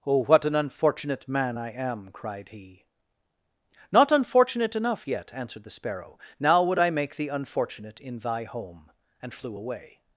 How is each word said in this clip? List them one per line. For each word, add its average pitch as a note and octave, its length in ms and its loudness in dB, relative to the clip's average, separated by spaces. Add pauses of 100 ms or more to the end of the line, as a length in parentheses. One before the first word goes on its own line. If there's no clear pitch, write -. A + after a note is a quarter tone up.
"Oh, C#3 180 2
what D3 220 6
an D3+ 100 0
unfortunate D3 720 0
man C3 320 -2
I A#2 140 -6
am," A2+ 400 -6
cried G2+ 380 -10
he. F#2+ 360 -20 (1040)
"Not C4+ 200 8
unfortunate B3 640 4
enough A3+ 320 -4
yet," A2 260 -6
answered A#2 300 -10
the G2+ 80 -10
sparrow. F#2 480 -8 (200)
"Now D#3+ 240 6
would F3+ 160 2
I F3 120 4
make D3 240 -2
thee D3 140 -4
unfortunate C3 720 -4
in B2 200 -10
thy A#2 260 -4
home," F2 460 -12 (300)
and B2 120 -10
flew A2 240 -8
away. G2+ 460 -10 (140)